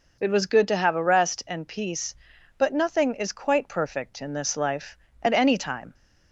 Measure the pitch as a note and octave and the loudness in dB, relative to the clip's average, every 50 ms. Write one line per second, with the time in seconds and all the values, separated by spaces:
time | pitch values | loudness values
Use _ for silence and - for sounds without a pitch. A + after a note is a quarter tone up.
0 | _ _ _ _ G3 G3 G3+ G3+ F#3+ - - A3 G#3+ G#3 G#3+ F3+ F#3 F3 D#3+ E3 | _ _ _ _ -2 0 0 0 0 4 4 4 4 4 0 2 2 2 2 2
1 | E3 F3 F#3 F#3 F3 E3+ - - - - F3+ E3 D#3 - - G#3+ G#3+ F#3 E3+ - | 2 4 4 4 4 2 -2 -8 -8 -10 -10 -10 -10 -10 -8 -8 -6 -6 -6 -6
2 | - - - - - - - - - _ _ _ C4+ - C4 D4 D#4+ E4+ - E4 | -8 -10 -12 -16 -20 -20 -20 -20 -20 _ _ _ 0 0 2 0 -2 0 2 0
3 | D4+ B3+ A#3 - G#3 G3 - - - - C#4 - - - - F#3 D#3 - - C#3 | 0 0 0 -4 -6 -6 -6 -6 0 0 0 0 0 -2 -2 -2 -2 -2 -4 -8
4 | B2 _ _ - C3+ C#3+ D3 D3 C#3+ - - D3+ D3 C#3+ C#3 D3 - - - _ | -8 _ _ -12 -10 -6 -6 -4 -4 -4 -2 -2 -2 -2 -2 -4 -8 -14 -20 _
5 | _ _ _ - - A#3 A3+ - B3+ C#4 B3 F#3+ - D3+ B2+ A#2+ - - - _ | _ _ _ -4 -2 0 2 4 4 4 2 0 -2 -6 -8 -8 -10 -14 -20 _
6 | _ _ _ _ _ _ | _ _ _ _ _ _